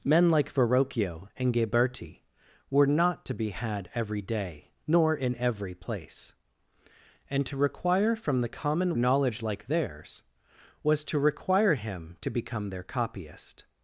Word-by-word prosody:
Men 170 +4 +6
like 150 -3 +3
Verrocchio 120 - +1
and 125 -1 +1
Ghiberti 120 -6 0 0.5
were 140 0 +6
not 170 +5 +2
to 130 - -4
be 110 -2 -2
had 100 -2 -4
every 105 -3 -2
day, 95 -7 -5 0.2
nor 160 0 +5
in 130 -5 -1
every 110 -7 -2
place; 90 -1 -9 1.0
and 140 0 0
to 140 - -5
require 180 +10 +2
from 145 - -1
the 120 - -1
common 165 +7 -1
knowledge 125 -1 +2
like 105 -1 -4
theirs, 130 - -3 0.6
was 150 0 +3
to 150 - -1
require 185 +6 +3
him 95 - -8
to - - -2
become 115 -3 -4
their 95 -1 -7
copyist. 100 - -6
125 Hz, 145 wpm, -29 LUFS, 105-150 Hz, 1.0 s, Men